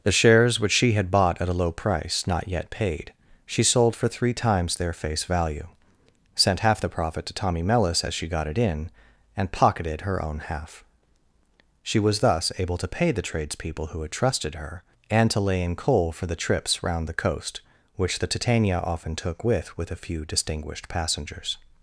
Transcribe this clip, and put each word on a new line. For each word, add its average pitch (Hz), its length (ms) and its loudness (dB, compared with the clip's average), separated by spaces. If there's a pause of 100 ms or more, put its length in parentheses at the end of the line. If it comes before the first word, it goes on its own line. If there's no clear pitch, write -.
The 101 80 4
shares 113 480 6
which 107 120 0
she 123 220 4
had 98 180 2
bought 92 280 6
at 90 100 0
a 90 40 0
low 87 180 0
price 85 540 -2
not 87 220 0
yet 87 240 -6
paid 87 420 -4 (320)
she - 180 0
sold 117 340 4
for 123 100 0
three 120 260 0
times 95 440 0
their 85 160 -2
face 78 300 -4
value, 80 440 -2 (680)
sent 92 240 2
half 110 200 4
the - 80 -2
profit 82 380 -4
to - 80 -10
Tommy 85 300 0
Mellis 95 400 2
as - 100 -4
she - 140 -6
got 80 200 -2
it 78 120 -2
in, 80 320 0 (440)
and 98 160 -2
pocketed 82 500 2
her 92 220 -2
own 76 140 -4
half. - 480 -10 (960)
She - 160 -2
was 104 220 2
thus 85 400 2
able 87 180 -2
to 90 100 -4
pay 175 240 0
the 98 120 -2
tradespeople 80 640 -6
who 80 160 -8
had 78 80 -8
trusted 120 420 -2
her, 76 300 -12 (260)
and 113 220 4
to - 80 0
lay 95 240 2
in 87 120 0
coal 90 360 2
for - 160 -6
the 85 80 -2
trips - 480 -2
round 82 260 -2
the 82 40 -8
coast - 480 -4 (340)
which 92 240 -2
the - 80 -2
Titania 104 580 2
often 82 300 -4
took - 280 -6
with 110 360 0
with 85 120 -6
a 87 120 -10
few 80 220 -6
distinguished 78 640 -6
passengers. - 680 -6 (260)